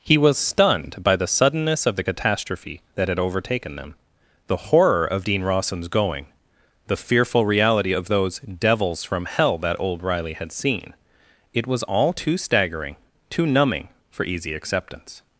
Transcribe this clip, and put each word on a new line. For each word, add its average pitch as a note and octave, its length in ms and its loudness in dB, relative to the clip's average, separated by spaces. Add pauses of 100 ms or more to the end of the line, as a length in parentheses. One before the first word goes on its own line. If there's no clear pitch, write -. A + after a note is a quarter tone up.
He D#3 140 6
was D3 200 4
stunned - 640 0
by F#2+ 120 6
the F2+ 120 0
suddenness D#3 580 2
of G#2+ 100 2
the F#2+ 80 -4
catastrophe F#2+ 800 -4 (120)
that F#2 140 0
had F2+ 100 0
overtaken F#2 560 -2
them. C#2+ 220 -14 (500)
The - 240 -2
horror D3 340 6
of F#2+ 220 -2
Dean G2+ 180 0
Rawson's F#2 460 -2
going; E2+ 380 0 (600)
the G2+ 120 -2
fearful A#2+ 480 2
reality G#2 460 2
of F#2 160 -2
those G2 320 0
"devils F#2+ 640 0
from F2+ 200 -4
hell" A#2+ 360 0
that E2+ 200 -2
old F2+ 220 -4
Riley E2+ 320 -4
had E2+ 180 -10
seen, - 400 -6 (600)
it A#2 120 0
was B2+ 160 -2
all A#2 300 2
too E3 240 -2
staggering, E2 600 -2 (340)
too E3 160 -2
numbing, C3+ 420 2 (220)
for - 160 -4
easy E2 260 -6
acceptance. - 720 -6 (180)